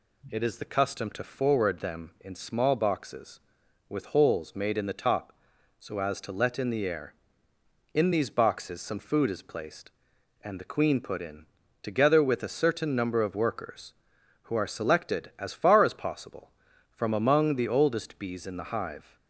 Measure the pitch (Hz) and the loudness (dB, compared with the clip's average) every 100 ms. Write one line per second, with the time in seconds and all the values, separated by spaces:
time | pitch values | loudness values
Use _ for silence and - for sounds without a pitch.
0 | _ _ - 110 113 - - - 135 - | _ _ -8 -2 -2 -4 -2 0 0 -2
1 | 107 - - - 135 139 107 85 92 82 | -8 -8 -14 -2 2 4 2 0 -6 -6
2 | 82 _ 95 87 - 117 131 127 107 92 | -12 _ -14 -12 -6 0 2 2 0 0
3 | - 65 69 - _ _ _ _ _ 98 | -6 -14 -14 -20 _ _ _ _ _ -8
4 | - 147 143 98 80 98 104 107 101 - | 0 4 4 4 -2 -4 -2 -2 -2 -2
5 | 127 104 - _ _ _ _ _ - 104 | 0 0 -4 _ _ _ _ _ -8 -4
6 | 98 98 - 95 120 127 123 113 95 82 | -2 -4 -8 -2 0 0 -4 -2 -2 -4
7 | 76 _ _ _ _ _ _ _ _ 147 | -10 _ _ _ _ _ _ _ _ 0
8 | 180 170 131 - 113 - - 87 - 101 | 2 2 0 2 2 0 -10 -12 -8 -10
9 | - 151 127 87 - 82 78 - - _ | -2 0 0 -2 -8 -10 -10 -14 -20 _
10 | _ _ _ _ 107 92 90 - 151 131 | _ _ _ _ -12 -10 -6 0 2 2
11 | - 90 82 76 78 _ _ _ - 98 | 0 -6 -6 -12 -20 _ _ _ -6 4
12 | 147 160 139 117 104 - 165 160 156 127 | 6 6 4 0 -2 0 0 0 -2 0
13 | 120 113 104 98 113 - - - - _ | 0 2 0 0 -2 -2 -14 -16 -20 _
14 | _ _ _ _ - 113 101 - 110 170 | _ _ _ _ -4 -2 -2 -2 2 2
15 | - 92 - - 98 - 170 214 151 - | 2 -4 -4 -10 -10 2 6 6 6 0
16 | 92 82 - - - _ _ _ _ _ | -8 -8 -14 -18 -20 _ _ _ _ _
17 | 113 107 113 147 151 131 117 123 147 113 | -2 2 4 4 4 0 0 4 4 2
18 | - - 98 90 95 90 85 113 87 73 | -6 -10 -8 -6 -8 -8 -6 -4 -4 -8
19 | - _ | -16 _